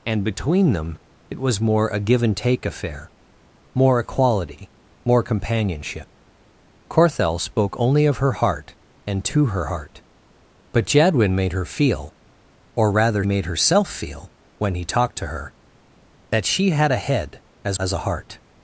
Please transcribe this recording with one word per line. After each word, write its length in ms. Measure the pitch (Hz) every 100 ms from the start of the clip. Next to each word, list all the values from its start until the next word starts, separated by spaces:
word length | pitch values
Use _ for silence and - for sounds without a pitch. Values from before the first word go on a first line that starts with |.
And 180 | 113 110
between 500 | 101 95 135 185 185
them 260 | 87 80 80 _ _ _
it 100 | -
was 220 | 131 104
more 260 | 110 107 110
a 100 | 104
give 240 | 104 120
and 120 | 117
take 300 | 101 123 127
affair, 460 | 101 - 85 71 78 _ _ _ _ _ _
more 240 | 131 131 123
equality, 720 | 107 - 127 107 78 - - _ _ _
more 180 | - 123
companionship. 840 | - 107 - 113 104 80 - 80 - _ _ _ _ _ _ _ _
Corthell 500 | - 165 - 90 85
spoke 400 | - - 101 -
only 260 | 120 147
of 120 | 147 131
her 160 | 135
heart 420 | - 110 82 - - _ _ -
and 160 | 98
to 220 | - 147 139
her 200 | 95 78
heart. 340 | 82 73 - _ _ _ _ _ _ _
But 140 | 120
Jadwin 500 | 98 147 170 147 101
made 180 | 95 92
her 120 | 87
feel 500 | 87 - 143 73 69 _ _ _ _ _ _
or 160 | - 107
rather 360 | 104 113 104
made 220 | 98 98
herself 440 | 82 82 - 190 196
feel 440 | - 71 - - _ _ _
when 160 | 104
he 80 | 87
talked 340 | 87 123 123 -
to 100 | 78
her 260 | 73 69 _ _ _ _ _ _ _ _
that 160 | 110 -
she 240 | - 196
had 200 | 151 151
a 60 | 120
head 440 | - 123 73 - _ _
as 160 | 104 98
as 160 | 95
a 60 | 87
heart. 400 | - 85 - - _ _